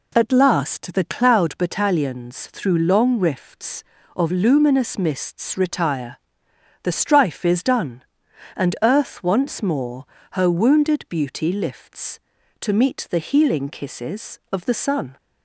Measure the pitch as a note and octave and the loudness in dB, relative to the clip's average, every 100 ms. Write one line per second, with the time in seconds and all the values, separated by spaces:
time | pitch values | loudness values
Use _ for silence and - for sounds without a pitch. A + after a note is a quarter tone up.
0 | _ A#3 A3+ B3+ C4+ E3 D3 - - F#3+ | _ 0 4 4 4 4 -2 -10 -6 -4
1 | F3 - B3+ A3+ E3 - F3 - G3+ E3+ | -4 0 2 4 2 -2 -4 -2 0 0
2 | C#3 B2 A#2+ - - - G3 E3+ E3 G3 | -2 -6 -10 -14 -18 -6 0 2 2 2
3 | B3 A#3+ F3+ C3+ - _ - - _ _ | 2 2 0 -2 -12 _ -16 -16 _ _
4 | _ - E3 F3+ G#3+ D4 D4 C4+ A#3+ - | _ -4 0 2 4 4 4 2 0 -2
5 | E3+ C#3 - - - - F3+ - E3 C3 | -2 -2 -10 -14 -10 -4 -4 0 -2 -2
6 | A#2+ B2 _ _ _ _ _ _ F3+ - | -6 -12 _ _ _ _ _ _ -6 -4
7 | - D4 G#3+ - F3 F3 - B3+ D3+ B2 | 4 4 4 0 0 0 0 0 -2 -10
8 | _ _ _ _ - - F3+ - A3+ C#4 | _ _ _ _ -18 -2 -2 2 2 2
9 | C#4 - F3 G#3+ C#4 - G3 D3 B2 B2 | 0 -4 0 0 -2 -4 -4 -2 -4 -8
10 | - _ _ - F3+ E3+ A#3 D4+ D4 D4+ | -14 _ _ 0 0 2 4 4 2 -2
11 | - E3 C#3 - D#3+ G3 E3 - _ - | -2 -4 -4 -2 -2 -2 -4 -8 _ -14
12 | - - _ _ _ _ - G3+ C4+ - | -14 -14 _ _ _ _ -2 2 2 -2
13 | - F3 - C#4+ D4+ D#3 C#3 - C#3 - | -4 -4 0 2 2 0 -4 -8 -12 -8
14 | B2 G#3 - - _ F#3 - A#3 - C#4+ | -8 -8 -12 -20 _ -6 -2 -2 -2 -4
15 | C3 C3 _ _ | -6 -12 _ _